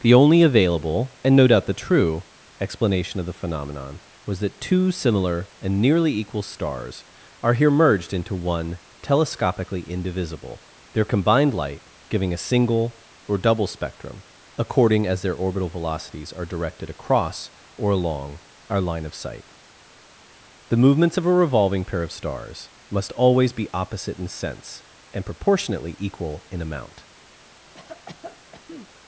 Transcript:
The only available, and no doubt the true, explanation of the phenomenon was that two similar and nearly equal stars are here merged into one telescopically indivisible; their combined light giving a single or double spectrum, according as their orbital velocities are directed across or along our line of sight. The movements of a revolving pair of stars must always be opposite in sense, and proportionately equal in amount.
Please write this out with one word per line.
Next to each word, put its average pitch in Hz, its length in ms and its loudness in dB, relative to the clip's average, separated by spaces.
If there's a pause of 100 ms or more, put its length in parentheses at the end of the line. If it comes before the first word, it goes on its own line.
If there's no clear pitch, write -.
The 120 140 6
only 151 260 8
available, 92 800 2
and 135 120 6
no 135 100 8
doubt 117 220 6
the 98 80 -2
true, 85 480 0 (360)
explanation 98 600 -2
of 87 80 -6
the 90 100 -10
phenomenon 73 640 -8 (240)
was 98 140 -4
that 98 220 -4
two 185 280 2
similar 92 600 0 (120)
and 98 180 0
nearly 156 320 4
equal 107 300 -4
stars 64 640 -8 (380)
are 120 100 4
here 143 160 4
merged 143 420 4
into 92 240 -4
one 85 440 -4 (240)
telescopically 98 840 -2
indivisible; 85 800 -6 (300)
their 110 120 2
combined 117 480 2
light 73 300 -6 (260)
giving 95 240 0
a - 140 -8
single 117 560 0 (240)
or 101 100 -2
double 110 300 2
spectrum, - 560 -10 (340)
according 110 480 2
as 92 160 -2
their 95 140 -2
orbital 92 340 -4
velocities 80 640 -8
are 85 140 -10
directed 82 420 -8
across 92 640 -4 (260)
or 101 140 -2
along 78 480 -4 (320)
our 98 100 0
line 82 240 -4
of 76 80 -10
sight. - 360 -14 (1200)
The 117 120 2
movements 143 360 4
of 175 100 0
a 180 60 4
revolving 107 520 2
pair 90 160 -4
of 82 100 -6
stars 60 600 -10 (180)
must 98 220 -4
always 127 420 4
be 110 180 -6
opposite 92 460 -6
in 90 100 -6
sense, - 540 -10 (320)
and - 140 -6
proportionately 87 720 -2
equal 85 500 -8
in 90 100 -8
amount. 73 460 -10 (2000)